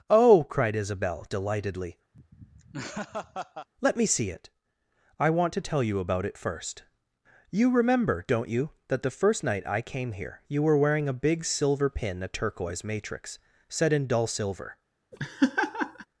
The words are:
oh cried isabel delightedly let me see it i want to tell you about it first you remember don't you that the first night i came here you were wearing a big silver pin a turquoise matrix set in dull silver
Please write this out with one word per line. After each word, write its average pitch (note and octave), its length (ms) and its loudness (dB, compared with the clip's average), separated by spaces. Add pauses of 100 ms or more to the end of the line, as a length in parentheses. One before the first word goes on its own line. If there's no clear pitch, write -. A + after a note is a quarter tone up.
oh G#3+ 360 8
cried A2+ 300 0
isabel G2 520 -4
delightedly G2 680 -4 (1800)
let C4 140 2
me A#3 100 2
see A2 240 -2
it - 220 -16 (680)
i D#3 140 2
want E3+ 220 2
to F#3+ 80 -4
tell D3 200 -2
you G#2 160 0
about F#2 260 -2
it - 140 -6
first - 460 -8 (680)
you A#3+ 220 2
remember A#3 560 2
don't A#2+ 220 0
you B2 200 -2 (180)
that C3 140 -2
the C3+ 80 -2
first G#3 320 0
night G#2 240 -2
i G#2 160 -2
came B2+ 300 -6
here F#2+ 360 -12
you C#3+ 140 0
were D3+ 160 4
wearing D3 320 2
a B2+ 140 -4
big D#3+ 200 0
silver C#3 460 0
pin F#2 340 -4
a F#2 60 -6
turquoise F2+ 560 -6
matrix - 540 -8 (280)
set D#3 280 0
in C#3+ 120 0
dull A#2+ 200 0
silver - 500 -6 (1400)